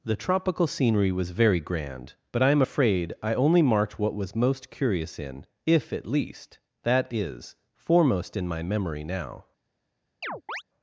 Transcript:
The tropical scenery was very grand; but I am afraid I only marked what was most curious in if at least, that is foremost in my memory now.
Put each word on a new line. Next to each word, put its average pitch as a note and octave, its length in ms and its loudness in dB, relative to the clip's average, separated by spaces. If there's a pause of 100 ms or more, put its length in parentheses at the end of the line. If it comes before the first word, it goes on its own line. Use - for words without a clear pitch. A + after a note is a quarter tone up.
The A2 120 0
tropical F3 520 0
scenery G#2+ 460 2
was F2+ 200 -2
very G2 280 4
grand; C#2+ 540 -6 (180)
but A#2 100 0
I C3+ 100 4
am D3 100 4
afraid G2+ 640 2
I A2+ 100 -2
only D#3 300 4
marked G#2+ 360 2
what G#2 140 0
was G2 220 -6
most B2 340 0
curious F#2 500 -2
in C2+ 280 -8 (180)
if D#3+ 260 2
at - 140 -6
least, - 540 -6 (240)
that B2+ 280 0
is D#2 440 -4 (180)
foremost C#3+ 640 2
in F2+ 100 -2
my E2 140 -2
memory F2 420 -2
now. D2+ 440 -8 (1400)